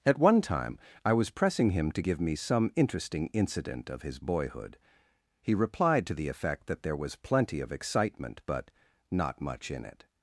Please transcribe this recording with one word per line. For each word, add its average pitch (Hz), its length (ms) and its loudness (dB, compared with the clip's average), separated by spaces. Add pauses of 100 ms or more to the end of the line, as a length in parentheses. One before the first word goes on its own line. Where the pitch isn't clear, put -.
At 139 120 4
one 202 240 8
time 64 380 -2 (260)
I 110 80 6
was 117 160 4
pressing 151 420 2
him 80 200 2
to - 100 -2
give 85 220 0
me 80 140 2
some 113 400 0
interesting 87 580 0
incident 71 580 -2
of 65 120 -8
his 67 160 -8
boyhood. 69 600 -4 (600)
He 110 140 2
replied 113 520 2
to 85 80 -4
the 76 140 -4
effect - 380 -4
that - 160 -6
there 76 140 -2
was 71 200 -6
plenty 120 440 0
of 65 120 -6
excitement 71 720 -4
but 67 240 -4 (400)
"not 82 300 -2
much 67 300 -8
in 62 140 -6
it." - 200 -18 (180)